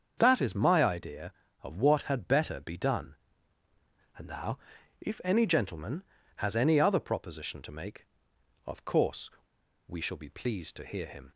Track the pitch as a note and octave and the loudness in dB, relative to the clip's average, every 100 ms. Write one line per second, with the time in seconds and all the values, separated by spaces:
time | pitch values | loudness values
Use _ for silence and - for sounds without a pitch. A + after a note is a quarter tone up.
0 | _ _ A#3+ C4 A#2+ F#2+ C#3+ F3+ A#2+ F2 | _ _ 4 6 2 2 4 6 4 2
1 | D#2+ D2 F2 _ _ _ D2 E2 C3+ D3 | -6 -8 -10 _ _ _ -10 2 4 4
2 | - C3+ F#2 C#3 D#3+ C#2+ D2 F2+ C3+ G#2+ | 2 -4 2 2 2 -8 -8 -2 0 0
3 | C2+ - _ _ _ _ _ _ _ _ | -4 -16 _ _ _ _ _ _ _ _
4 | _ - D#2+ - G2+ - - - _ _ | _ -16 -10 -6 -6 -6 -10 -20 _ _
5 | - G#3+ F#3 G#3+ G#3 D3+ G#2 D#2+ E2+ D#3+ | -8 -4 0 2 4 2 0 -4 -6 -6
6 | - _ _ - G2+ A2+ C3+ D#3 E3+ G3 | -10 _ _ -4 -2 2 4 6 4 2
7 | - G#2 F#2 D#2 - D2 - D2+ F2+ - | 0 -4 -4 -8 -8 -10 -10 -8 -8 -10
8 | _ _ _ _ _ _ - - - E3 | _ _ _ _ _ _ -10 -10 0 2
9 | F#2 - - _ _ _ _ _ - E2+ | 2 -2 -14 _ _ _ _ _ -10 -6
10 | - D#2 D2 - B2 G2+ E2 - D2 G2 | -6 -6 -10 -6 -4 -4 -8 -10 -8 -6
11 | D#2 C#2+ C2+ | -6 -10 -16